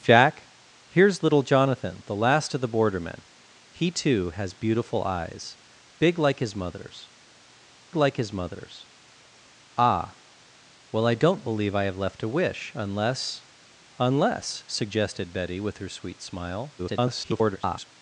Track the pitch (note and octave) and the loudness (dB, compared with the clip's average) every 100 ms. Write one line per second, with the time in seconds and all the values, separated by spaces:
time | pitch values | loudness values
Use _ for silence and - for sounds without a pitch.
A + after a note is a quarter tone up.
0 | - A#2 C#3 - - - - - - E3+ | 8 8 8 2 -20 -20 -20 -20 -2 4
1 | G3+ F3 D#3+ D3 B2+ C3+ C3+ B2+ F2+ F#2 | 4 4 2 2 4 4 4 0 -4 -8
2 | - G2+ A#2 D3+ - C3+ B2 A2+ A2 F#2 | -6 0 2 2 0 -4 -2 2 2 2
3 | D#2+ - - - - - - - E3+ - | -6 -12 -18 -20 -20 -20 -20 -4 -4 0
4 | D#3+ A2+ F2 F#2+ F#2+ - A2 A2+ - G#2+ | 0 2 0 -4 -8 -4 0 0 0 -4
5 | G2 F2+ E2 - - - - - - - | -2 -4 -6 -10 -16 -18 -20 -20 -20 0
6 | E3 F3 D3 C3+ A#2 G2+ F2 F#2+ - - | 2 4 0 0 -4 -4 -8 -8 -16 -20
7 | - - - - - - - - - D#3+ | -20 -20 -20 -20 -20 -20 -20 -20 -8 0
8 | C#3+ C#3 G#2+ G2+ F2+ F#2 - - - - | 0 0 -4 -4 -6 -8 -16 -20 -20 -20
9 | - - - - - - - - A#2+ F#2 | -20 -20 -20 -20 -20 -20 -10 2 2 2
10 | E2+ - - - - - - - - A2 | -2 -12 -20 -20 -20 -20 -20 -20 -6 0
11 | A#2 A2+ D#3 F#3+ A#2 G#2+ G#2 G2+ G2 F#2+ | 2 4 2 2 -4 -2 0 0 -2 -2
12 | F#2+ - A2 D3 D3+ F#2+ - C3+ G2+ G2+ | -6 -4 -4 -2 -2 -4 -12 -8 -6 -2
13 | A2 C3 - - - - - - - - | -2 -2 -8 -10 -18 -20 -20 -20 -20 -2
14 | B2+ C#3 G#3+ - - - - - G#2 G#2+ | 0 2 0 -2 -8 -12 -10 -6 -2 0
15 | G#2 - F2 F#2 F2 F#2 G#2 - F#2+ - | -2 -4 -8 -6 -4 -4 -6 -6 -12 -10
16 | F2+ E2+ - F2+ F2 F#2+ C#3+ - F2+ G#2 | -12 -12 -12 -10 -8 -8 -10 -8 -6 0
17 | B2 - - A2+ A2 F#2+ F#2+ F2 - - | -2 -2 -6 0 0 0 -4 -6 -12 -20